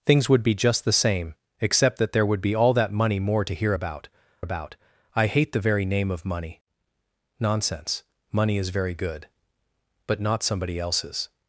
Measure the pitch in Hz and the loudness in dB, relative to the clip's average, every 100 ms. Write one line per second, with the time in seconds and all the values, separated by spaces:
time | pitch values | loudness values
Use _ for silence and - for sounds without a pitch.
0 | - 147 123 131 113 101 120 117 - - | 4 4 6 4 4 2 2 2 0 2
1 | 117 95 82 - _ _ 107 - 131 - | 2 0 -4 -12 _ _ -2 2 2 2
2 | 110 113 104 104 101 107 120 123 104 104 | 0 2 2 2 0 2 4 2 0 0
3 | 113 101 98 107 98 95 107 95 90 73 | 0 0 0 0 -2 -2 -2 -2 -4 -10
4 | - _ _ _ 85 87 73 - _ _ | -16 _ _ _ -8 -8 -8 -16 _ _
5 | _ 113 110 143 151 113 107 104 95 98 | _ 0 2 2 0 0 0 0 0 0
6 | 98 87 95 85 82 - _ _ _ _ | -2 -4 -4 -6 -8 -16 _ _ _ _
7 | _ _ _ _ 110 107 - 82 - - | _ _ _ _ -2 0 -2 -6 -8 -10
8 | _ _ _ 104 110 101 92 95 92 85 | _ _ _ 0 0 0 -2 -2 -4 -4
9 | 90 78 - _ _ _ _ _ _ _ | -6 -8 -16 _ _ _ _ _ _ _
10 | - 104 104 110 - 98 90 85 87 - | -6 -2 0 -2 -2 -4 -4 -4 -4 -4
11 | 73 - - _ | -6 -10 -12 _